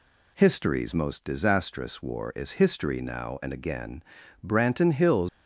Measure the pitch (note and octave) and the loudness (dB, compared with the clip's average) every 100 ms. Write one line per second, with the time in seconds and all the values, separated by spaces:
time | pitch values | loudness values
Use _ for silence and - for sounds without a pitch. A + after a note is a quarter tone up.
0 | _ _ _ - G3 - F2+ C2 A#1 E2 | _ _ _ 4 4 6 0 -2 -2 -2
1 | D2 - - C#2 G2+ G2 - - C2 - | -2 -4 -6 0 2 2 0 -8 -10 -8
2 | B1+ A#1 A1 - C#2 - F#3+ - D2+ B1+ | -8 -6 -6 -8 -10 2 2 2 -4 -2
3 | B1+ A#1+ A#1+ C2+ C2+ C2 C#2+ B1+ A1+ C#2 | -4 -6 -8 -8 -8 -6 -6 -6 -8 -12
4 | _ - - - F#2 G#2+ A#2+ A#2+ F3 C#3 | _ -20 -20 -16 -2 2 2 4 2 4
5 | F3 A#2 F2+ _ | 4 4 0 _